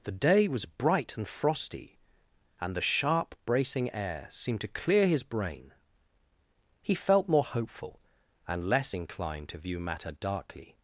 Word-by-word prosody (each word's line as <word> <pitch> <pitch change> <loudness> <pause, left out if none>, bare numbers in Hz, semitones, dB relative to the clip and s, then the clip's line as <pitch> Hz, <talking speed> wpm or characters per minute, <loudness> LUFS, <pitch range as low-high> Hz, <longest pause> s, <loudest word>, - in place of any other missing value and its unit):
The 105 - -6
day 190 - +5
was 125 - -3
bright 80 -3 0
and - - -6
frosty, - - -2 0.6
and 90 +1 -5
the 90 - -2
sharp, 160 - +3
bracing 125 +1 +1
air 95 -7 -5
seemed 115 -4 -1
to 110 - -3
clear 195 - +3
his 160 -7 +3
brain. 90 - -6 1.1
He 195 - +1
felt 195 +1 +4
more 150 -3 +6
hopeful, 115 -2 -7 0.5
and 85 +1 -4
less 135 +1 +3
inclined 80 -4 -7
to - - -7
view 90 +3 -6
matter 85 -1 -6
darkly. 100 +5 -7
105 Hz, 150 wpm, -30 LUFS, 85-140 Hz, 1.1 s, more